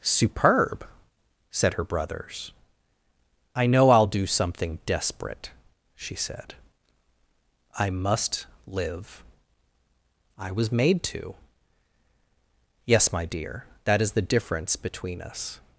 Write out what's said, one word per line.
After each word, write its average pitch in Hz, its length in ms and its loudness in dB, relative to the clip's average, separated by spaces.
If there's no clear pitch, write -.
"Superb!" - 840 2
said - 220 2
her 87 100 -4
brothers. - 680 -6
"I 123 100 2
know 131 240 8
I'll 110 180 8
do 98 180 0
something 87 600 -2
desperate," - 680 -6
she - 200 -12
said. - 400 -10
"I 101 120 2
must 95 560 -2
live; 90 580 -6
I 95 140 -8
was 110 200 -2
made 151 320 2
to." - 320 -10
"Yes, 113 260 4
my 85 140 -2
dear, - 400 -8
that 104 180 4
is 104 120 0
the 107 80 2
difference 95 540 -2
between - 460 -8
us." - 380 -12